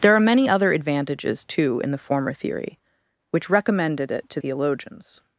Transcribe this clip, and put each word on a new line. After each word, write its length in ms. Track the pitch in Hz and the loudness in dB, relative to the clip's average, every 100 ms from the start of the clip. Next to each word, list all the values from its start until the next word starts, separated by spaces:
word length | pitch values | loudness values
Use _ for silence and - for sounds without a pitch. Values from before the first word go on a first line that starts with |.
There 140 | 208 | 6
are 100 | 214 | 6
many 240 | 220 247 269 | 4 4 4
other 240 | 190 196 | 2 2
advantages, 720 | 156 147 143 143 139 - 113 | 2 0 -2 -2 -4 -4 -6
too, 340 | - - 147 123 | -6 -2 0 0
in 80 | 139 | -2
the 60 | 139 | -6
former 360 | - 139 135 | -2 -2 -2
theory, 460 | - - - - - _ _ _ _ _ | -4 -6 -6 -8 -14 _ _ _ _ _
which 220 | 165 - | -4 2
recommended 580 | 202 202 196 160 143 139 | 0 2 0 0 -2 -4
it 200 | - - | -6 -6
to 100 | 151 | -8
theologians. 840 | 135 135 143 135 - - - - _ | -6 -2 -2 -2 -8 -18 -20 -20 _